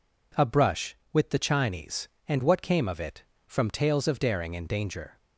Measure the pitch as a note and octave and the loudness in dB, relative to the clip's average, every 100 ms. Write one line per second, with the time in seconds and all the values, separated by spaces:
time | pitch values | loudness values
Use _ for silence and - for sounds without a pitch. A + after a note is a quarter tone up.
0 | _ _ _ - C3 C#3+ A#2+ D#2+ - - | _ _ _ 0 2 4 2 0 -8 -14
1 | _ D#3 - C#3 - C#3+ B2 F2 - - | _ 0 2 -2 0 0 0 -4 -8 -10
2 | - _ - C#3+ B2+ F3+ - F3 G#2+ E2 | -10 _ -4 0 2 2 2 0 0 -4
3 | D#2+ - _ _ _ - A2+ - D3 D3 | -8 -10 _ _ _ -2 -2 0 0 2
4 | C#3+ C3+ B2+ F#2+ E2 F2 F2 G#2 G#2 F2 | 0 0 0 0 -4 -6 -4 -2 -2 -6
5 | D2+ _ _ | -12 _ _